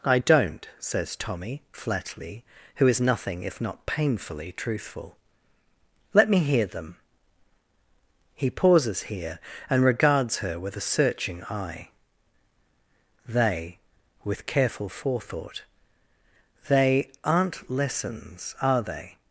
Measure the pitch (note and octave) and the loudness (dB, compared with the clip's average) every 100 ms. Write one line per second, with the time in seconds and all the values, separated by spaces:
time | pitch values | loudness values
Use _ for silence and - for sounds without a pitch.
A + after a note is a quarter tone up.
0 | C#3 B2+ - D#3 F#2 - - - - G#2 | 4 2 6 6 6 -4 -16 -14 -6 -4
1 | E2+ - - F2 G2 C#3+ _ - - F#2+ | -4 -8 -6 -6 -8 -10 _ -10 -4 -4
2 | - - E2 G#2+ _ - - - C3 A#2 | -6 -12 -12 -12 _ -20 -20 2 4 4
3 | B2 A2 - F2 F#2+ - G#2+ - - - | 2 0 -2 -6 -8 -6 -8 -6 -6 -2
4 | D3+ A2+ - D2+ E2 - - G#2+ - - | 0 0 -4 -10 -10 -8 -6 -6 -8 -12
5 | E2+ _ _ _ _ _ _ _ _ _ | -14 _ _ _ _ _ _ _ _ _
6 | _ G3 A3 F#3+ C#3+ C3+ G2+ - D#2+ - | _ 4 6 2 4 2 2 -4 -12 -16
7 | _ _ _ _ _ _ _ _ _ _ | _ _ _ _ _ _ _ _ _ _
8 | _ _ _ - C3 - F#3 F3 A#2+ F#2+ | _ _ _ -2 -2 4 6 6 4 -4
9 | - G2+ E2 - - - - C3 B2+ B2 | -6 -6 -6 -8 -14 -18 0 4 4 6
10 | D3+ C#3+ A#2+ - F#2+ E2+ F#2+ G2+ - - | 4 4 2 -2 -4 -4 -6 -6 -4 2
11 | C3+ - - F2 F2+ G#2+ F2+ E2 - _ | 2 2 -8 -8 -8 -6 -6 -8 -14 _
12 | _ _ _ _ _ _ _ _ _ _ | _ _ _ _ _ _ _ _ _ _
13 | _ _ A#2 A#2 A2 E2+ E2 - _ _ | _ _ -4 2 2 2 -8 -14 _ _
14 | _ _ G2+ G2+ - C#3+ B2+ - G2+ - | _ _ -6 -6 -2 0 0 -2 -8 -4
15 | C#3 B2 - E2 - - - _ _ _ | -4 -4 -6 -10 -10 -14 -18 _ _ _
16 | _ _ _ _ _ _ - C#3 C3+ C3 | _ _ _ _ _ _ 0 4 4 2
17 | - - D#3 E3+ F#3 - - C3 C#3 - | 0 -6 0 2 0 -4 -6 -4 -2 -4
18 | B2+ A#2 E2+ E2+ - - C3+ C3 G#2 D2+ | -6 -8 -14 -14 -14 -4 0 0 -2 -8
19 | - - _ | -12 -20 _